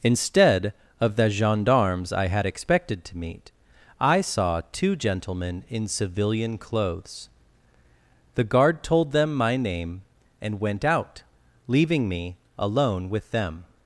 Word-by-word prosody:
Instead 120 - +4 0.3
of 115 -2 +1
the 110 -2 +4
gendarmes 105 -3 +2
I 95 - 0
had 100 +2 -1
expected 110 - -1
to 90 0 -14
meet, 85 -1 -11 0.5
I 185 +4 +5
saw 85 - -1
two 195 +1 0
gentlemen 90 - -4
in 110 -2 -4
civilian 105 +3 -2
clothes. 105 -6 -5 1.1
The 125 - +2
guard 135 +7 +4
told 165 -3 +2
them 150 0 +2
my 120 -1 +1
name 90 -6 -5 0.4
and 105 -1 -6
went 105 -1 -3
out, - - 0 0.4
leaving 145 - +2
me 90 0 -7 0.2
alone 100 -3 0
with 105 -2 -5
them. 90 -7 -4
105 Hz, 130 wpm, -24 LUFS, 90-125 Hz, 1.1 s, I